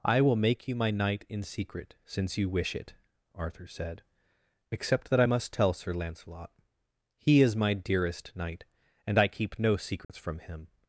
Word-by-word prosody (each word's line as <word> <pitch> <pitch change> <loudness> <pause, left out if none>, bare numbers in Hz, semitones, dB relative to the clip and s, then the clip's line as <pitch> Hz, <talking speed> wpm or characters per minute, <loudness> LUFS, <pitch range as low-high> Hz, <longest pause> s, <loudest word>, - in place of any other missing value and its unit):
"I 120 +5 +5
will 140 -3 +6
make 110 +3 +1
you 130 - -2
my 115 -2 +1
knight 100 0 -1
in 105 -2 -5
secret, - - -8
since 95 -1 -4
you 100 -2 0
wish 90 -1 -1
it," - - -10 0.4
Arthur 85 +2 -8
said, 85 -1 -9 0.7
"except 130 0 -1
that 130 - +5
I 125 - +8
must 120 -1 0
tell 100 -5 +3
Sir 90 0 -6
Lancelot. 85 0 -9 0.6
He 145 -2 +7
is 120 -5 +6
my 105 -1 +3
dearest 90 -3 -2
knight, 85 -1 -7 0.4
and 105 +1 +4
I 105 - +8
keep 105 +1 -6
no 110 -1 +4
secrets 90 - -8
from 80 -1 -7
him." 80 -1 -14
100 Hz, 180 wpm, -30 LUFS, 85-110 Hz, 0.7 s, I